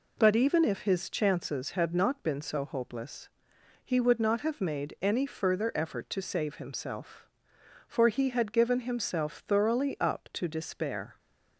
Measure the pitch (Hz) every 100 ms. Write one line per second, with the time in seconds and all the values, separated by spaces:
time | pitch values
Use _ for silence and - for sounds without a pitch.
0 | _ _ 220 214 269 339 311 196 - 180
1 | - - 202 180 - 139 131 - 170 175
2 | 202 285 165 139 - 151 139 139 127 117
3 | 120 - - _ _ _ _ _ _ 254
4 | 240 226 220 226 311 294 175 147 147 -
5 | 196 226 277 - 185 185 226 - 160 123
6 | - - - 170 151 - 131 - 139 110
7 | - - _ _ _ _ - - _ -
8 | 233 226 269 247 214 233 233 247 240 240
9 | - 165 151 - - 202 214 240 285 -
10 | 160 - - - 170 160 - - 151 104
11 | 104 - _ _ _